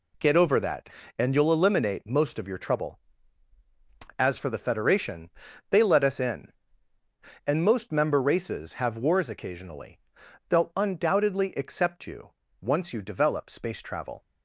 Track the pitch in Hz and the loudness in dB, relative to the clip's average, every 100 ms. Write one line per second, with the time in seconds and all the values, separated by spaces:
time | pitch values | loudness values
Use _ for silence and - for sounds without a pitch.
0 | _ _ 147 156 175 127 95 73 - - | _ _ 4 4 4 2 0 -6 -12 -20
1 | - - 127 135 151 160 185 190 107 98 | -14 -2 2 4 4 4 4 4 0 -4
2 | - 135 151 - 95 92 - 117 80 - | -2 0 0 -4 -8 -8 -2 -2 -2 -10
3 | _ _ _ _ _ _ _ _ _ _ | _ _ _ _ _ _ _ _ _ _
4 | - - 131 127 135 113 - 110 113 196 | -18 0 0 0 -4 -4 -4 0 2 0
5 | - 85 82 - - - _ 202 220 156 | -2 -10 -14 -20 -20 -20 _ 2 6 4
6 | 135 - 127 87 - _ _ _ _ _ | 4 0 -4 -4 -12 _ _ _ _ _
7 | _ _ - - - 151 175 233 - 151 | _ _ -20 -8 -2 2 2 2 0 0
8 | 151 143 131 175 175 87 78 - 123 113 | 2 2 2 0 -2 -6 -8 -4 -4 0
9 | 135 185 131 107 98 87 90 76 - - | 0 0 -2 -8 -10 -10 -12 -12 -14 -18
10 | _ _ - - _ 170 170 - 202 185 | _ _ -20 -20 _ 2 2 -2 -2 -2
11 | 165 196 208 190 196 - 131 - 175 175 | 0 2 0 0 -2 -2 -8 -2 -2 -2
12 | - 65 - _ _ _ 110 156 175 110 | -14 -12 -16 _ _ _ -2 -2 -2 -8
13 | 98 95 147 95 - - 117 110 - 87 | -8 0 0 0 -8 -10 -8 -8 -8 -8
14 | 73 - _ _ | -8 -14 _ _